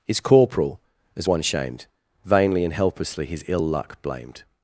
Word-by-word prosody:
His 110 +1 +1
corporal, 125 - +4 0.4
as - - -3
one - - +1
shamed, 60 -2 -3 0.4
Vainly 95 -2 +3
and 80 - -3
helplessly 95 +3 -2
his 80 -3 -9
ill 90 -2 -1
luck 80 -3 -4
blamed. 60 -3 -10
85 Hz, 155 wpm, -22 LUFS, 70-95 Hz, 0.4 s, corporal